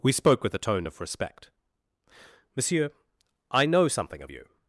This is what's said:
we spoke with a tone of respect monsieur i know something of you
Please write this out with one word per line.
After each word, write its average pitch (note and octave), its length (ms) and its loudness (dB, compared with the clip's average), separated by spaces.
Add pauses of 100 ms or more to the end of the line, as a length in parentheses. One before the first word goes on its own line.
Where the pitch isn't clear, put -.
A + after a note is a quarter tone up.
we C3+ 80 4
spoke C3+ 320 4
with - 120 -4
a - 100 -6
tone F#2 240 -2
of D#2+ 140 -12
respect - 500 -10 (1040)
monsieur D3 360 -2 (580)
i C3+ 160 2
know E3+ 220 4
something D2+ 340 -6
of C#2 100 -18
you B1+ 200 -18 (200)